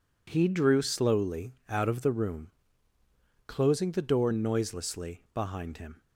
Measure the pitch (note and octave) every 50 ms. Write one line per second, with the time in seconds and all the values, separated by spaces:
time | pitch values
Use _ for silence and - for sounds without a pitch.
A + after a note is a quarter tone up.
0 | _ _ _ _ _ - - D#3+ E3+ F#3 F#3 F3 C#3+ C3+ C3+ C3+ C3+ - - -
1 | B2+ A#2+ A2+ G#2 G2+ F#2 E2+ D#2+ F#2 B2 B2+ _ _ - A2 G#2+ G#2 A2 A#2 B2
2 | - C#3+ A#2+ A2+ A2 G2 E2+ D#2 D#2+ - _ _ _ _ _ _ _ _ _ _
3 | _ _ _ _ _ _ _ _ _ - - - C3+ C#3 D3+ - F#3 F3+ E3 F#3
4 | D#3 C3 C#3 B2 A#2+ A#2+ A2+ A2 A2 A2 A2+ A2+ A2 - - F2 E2+ - - F2+
5 | F2 E2+ E2+ - _ _ _ A2+ G#2 F#2+ G2 F#2 E2+ E2+ D#2 - F#2 D#2 D#2 _
6 | _ _ _